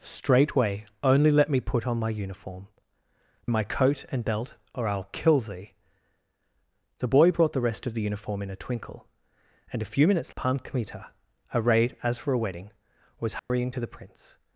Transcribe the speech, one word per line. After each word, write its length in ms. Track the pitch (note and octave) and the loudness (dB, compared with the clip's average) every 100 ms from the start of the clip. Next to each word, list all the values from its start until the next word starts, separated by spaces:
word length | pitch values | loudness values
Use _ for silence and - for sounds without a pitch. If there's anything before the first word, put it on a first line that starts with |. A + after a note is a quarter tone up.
"Straightway, 840 | - - - B2+ D3 C#3 A2 G2+ - _ | -4 -4 2 4 4 2 0 -2 -10 _
only 260 | C3+ C#3 D3+ | 2 4 6
let 200 | D3 D3 | 4 4
me 100 | C3+ | 2
put 260 | - A#2+ | 0 -2
on 140 | B2+ A#2 | 0 -2
my 100 | A2+ | -2
uniform. 580 | G#2+ G2 G2 - F#2 G2 _ _ _ _ _ _ _ - | -2 -6 -8 -12 -12 -16 _ _ _ _ _ _ _ -2
My 160 | A2+ | -2
coat 420 | G#2+ - C3+ D3 - | 0 2 2 2 -4
and 120 | B2+ | -4
belt, 320 | A#2 G#2+ B2 - _ - | -2 -4 -6 -14 _ -6
or 120 | A2+ | -2
I'll 220 | G2+ F#2+ | -4 -6
kill 280 | - E3 D3 | -2 2 2
thee!" 340 | A2 F2+ G2+ _ _ _ _ _ _ _ _ _ _ _ _ _ | 0 -12 -14 _ _ _ _ _ _ _ _ _ _ _ _ _
The 80 | A#2+ | 2
boy 240 | C3 F3 | 6 6
brought 220 | E3+ D#3 | 4 2
the 80 | C#3 | 2
rest 240 | A#2+ G#2 B2 | -2 -2 -4
of 80 | A2+ | -4
the 60 | |
uniform 400 | G#2 G#2 - G2+ | -4 -4 -6 -6
in 80 | G2 | -6
a 40 | F#2+ | -8
twinkle; 520 | - A#2+ - - _ _ _ _ _ _ _ | -6 -6 -8 -16 _ _ _ _ _ _ _
and 100 | A#2 | -8
a 40 | G#2+ | -4
few 200 | C3+ D#3+ | 2 4
minutes 280 | F#3+ C3+ | 2 -2
Pan 240 | - C3 C3+ | -4 -2 -2
Kmita, 520 | - C3 A2 G2+ G2 _ _ _ _ | -4 -6 -6 -10 -16 _ _ _ _
arrayed 420 | B2 A2+ A2+ A#2 - | 0 2 4 2 -2
as 140 | A#2+ A#2+ | -4 -4
for 160 | - | -2
a 40 | B2+ | -2
wedding, 340 | A2 F2 G2 _ _ _ _ _ | -2 -6 -14 _ _ _ _ _
was 160 | A2+ | -6
hurrying 360 | - _ B2 B2 | -6 _ -2 -2
to 80 | B2 | -4
the 80 | A#2 | -8
prince. 500 | - - - - _ _ | -10 -20 -20 -20 _ _